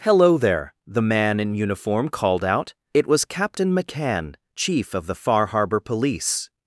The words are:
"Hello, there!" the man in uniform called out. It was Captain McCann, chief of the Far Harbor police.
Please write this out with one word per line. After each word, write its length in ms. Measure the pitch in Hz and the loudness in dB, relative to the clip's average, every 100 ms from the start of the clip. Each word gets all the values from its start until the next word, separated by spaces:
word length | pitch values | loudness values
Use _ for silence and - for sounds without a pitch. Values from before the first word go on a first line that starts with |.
"Hello, 360 | 214 196 175 165 | 4 6 6 4
there!" 340 | 113 85 71 _ - | 2 0 -4 _ -4
the 200 | 107 110 | 0 2
man 320 | 110 107 104 | 2 2 0
in 140 | 104 | -2
uniform 560 | 104 104 98 107 107 143 | -2 -2 -2 -2 -2 -2
called 340 | - 101 92 | -2 0 2
out. 300 | 92 110 - _ _ | 2 0 -2 _ _
It 140 | 147 | -2
was 180 | - 151 | 2 0
Captain 480 | - - 208 - 185 | 0 -6 -6 -2 0
McCann, 640 | 185 175 147 143 95 78 - _ | 0 -2 -6 -4 -4 -6 -14 _
chief 400 | - - 160 98 | -8 -2 -2 -2
of 140 | 95 82 | -6 -6
the 80 | 90 | -6
Far 320 | - 110 104 | 0 0 2
Harbor 320 | 107 101 107 | -2 0 -2
police. 720 | - 110 143 87 - - - _ | -4 -4 -2 -4 -6 -6 -10 _